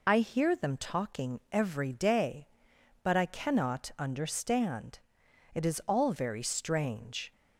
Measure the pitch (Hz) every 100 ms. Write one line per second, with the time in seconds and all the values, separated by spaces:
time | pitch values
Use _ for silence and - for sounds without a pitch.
0 | - 220 220 247 311 349 143 135 - 175
1 | 208 - 127 123 _ 202 208 143 139 123
2 | 190 233 143 143 - _ _ _ _ _
3 | 185 180 180 - 285 269 131 127 - -
4 | 139 131 156 - - 247 214 117 110 -
5 | _ _ _ _ - 165 165 156 - 208
6 | 285 170 123 110 123 - - 160 143 110
7 | 117 - - _ _